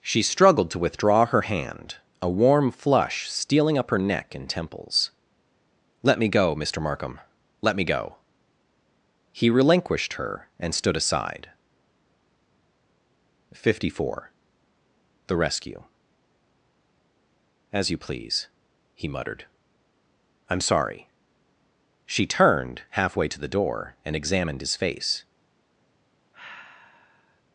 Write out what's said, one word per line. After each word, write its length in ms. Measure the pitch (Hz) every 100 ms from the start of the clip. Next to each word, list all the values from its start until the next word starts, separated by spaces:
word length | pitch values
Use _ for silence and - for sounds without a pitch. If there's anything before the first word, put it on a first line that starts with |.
She 220 | - 117
struggled 480 | 104 - 190 139 85
to 80 | 90
withdraw 480 | 85 - 104 107 117
her 140 | 117
hand, 560 | 104 95 67 - - - _ _
a 80 | 90
warm 420 | 90 123 147 135
flush 580 | - 143 127 73 - -
stealing 480 | - - 147 151 143
up 140 | -
her 80 | 104
neck 340 | 98 92 -
and 160 | 69 65
temples. 640 | - 82 - - - - _ _ _ _ _ _ _ _ _
"Let 160 | 135 117
me 100 | 113
go, 280 | 104 90
Mister 260 | 76 76 -
Markham. 380 | 78 71 69 64 - _ _ _
Let 140 | 107
me 80 | 98
go." 340 | 82 69 50 - _ _ _ _ _ _ _ _ _ _ _
He 200 | - 117
relinquished 640 | 120 139 170 - 78 -
her 360 | - - - - -
and 140 | 85
stood 240 | - 101 80
aside. 540 | - 73 50 50 - _ _ _ _ _ _ _ _ _ _ _ _ _ _ _ _ _ _ _ _
Fifty 440 | - 117 104 90 -
four 360 | 67 - - _ _ _ _ _ _ _ _ _ -
THE 100 | 87
RESCUE 480 | 76 - - 50 - _ _ _ _ _ _ _ _ _ _ _ _ _ _ _ _ _ _
"As 200 | 101 92
you 60 | 82
please," 500 | - 64 55 - - _ _ _ _
he 140 | _ 80
muttered. 380 | 67 - 55 - _ _ _ _ _ _ _ _ _ _
"I'm 120 | 92
sorry" 460 | - 85 57 50 - _ _ _ _ _ _ _ _ _
She 200 | - -
turned, 580 | 95 - 185 78 64 62 -
halfway 360 | - 95 98 76
to 100 | -
the 160 | 71
door 420 | 95 87 57 50 _
and 100 | 76
examined 460 | 78 73 92 82 69
his 160 | 73 -
face. 480 | 95 - - - - _ _ _ _ _ _ _ _ _ _ - - - - - - _ _ _ _ _ _